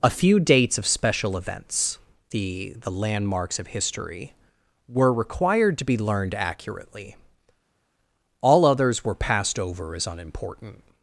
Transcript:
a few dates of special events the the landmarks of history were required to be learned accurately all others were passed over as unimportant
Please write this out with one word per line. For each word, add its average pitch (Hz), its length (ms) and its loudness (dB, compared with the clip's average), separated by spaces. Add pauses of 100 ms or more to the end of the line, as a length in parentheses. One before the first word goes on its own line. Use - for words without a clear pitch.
a 156 60 6
few 202 300 4
dates 131 400 4
of 104 80 -4
special 104 500 0
events 92 600 -6 (320)
the 95 500 -6
the - 80 -6
landmarks 98 680 -2
of 90 80 -12
history 90 680 -8 (540)
were 127 260 4
required 185 640 0
to 135 80 -6
be 127 100 2
learned 104 380 0
accurately 101 840 -8 (1200)
all 156 240 6
others 127 380 4
were 107 100 -2
passed - 460 -2
over 87 340 -6
as 85 140 -6
unimportant 87 760 -12 (180)